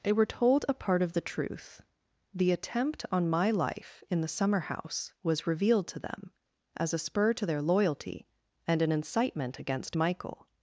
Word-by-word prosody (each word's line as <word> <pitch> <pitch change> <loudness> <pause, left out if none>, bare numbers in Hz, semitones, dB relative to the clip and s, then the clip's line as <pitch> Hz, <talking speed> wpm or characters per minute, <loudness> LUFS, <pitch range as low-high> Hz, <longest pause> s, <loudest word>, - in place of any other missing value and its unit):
They 205 - +2
were 220 +1 +5
told 255 +5 +3
a 275 - +3
part 185 -8 +1
of 175 -2 0
the 170 - +1
truth; - - -6 0.5
the 180 -1 +3
attempt 240 - -2
on 180 -2 +2
my 175 +6 +3
life 195 -7 -3
in 175 -3 +1
the 160 - -2
summer 200 +2 +1
house 160 0 -5
was 165 -2 0
revealed 200 +4 +3
to - - -7
them, - - -9 0.5
as 165 0 -1
a 165 - 0
spur 205 +8 +2
to 225 -3 -3
their 155 -5 -1
loyalty 175 -1 +1 0.4
and 165 -1 +3
an 160 -1 +3
incitement 155 - -1
against 135 +4 -4
Michael. 165 +3 -2
180 Hz, 180 wpm, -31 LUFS, 160-210 Hz, 0.5 s, were